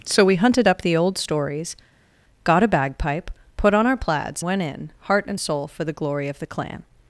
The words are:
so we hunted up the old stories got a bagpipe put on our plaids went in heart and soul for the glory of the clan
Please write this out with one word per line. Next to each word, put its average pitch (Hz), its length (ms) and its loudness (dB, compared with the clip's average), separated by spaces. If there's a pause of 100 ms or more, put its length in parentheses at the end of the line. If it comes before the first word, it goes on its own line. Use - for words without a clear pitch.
so - 200 4
we 190 100 4
hunted 233 320 4
up 185 140 2
the 170 160 2
old 185 200 0
stories 147 580 -4 (680)
got 175 200 4
a 233 40 4
bagpipe 147 640 -2 (260)
put 208 160 4
on 220 140 4
our 262 100 2
plaids 147 460 -4
went 185 200 -2
in 151 280 -8 (120)
heart 202 260 2
and 202 120 -6
soul 147 320 -4
for - 140 -8
the 151 100 -4
glory 143 340 -4
of 143 120 -8
the 160 80 -10
clan - 360 -10 (260)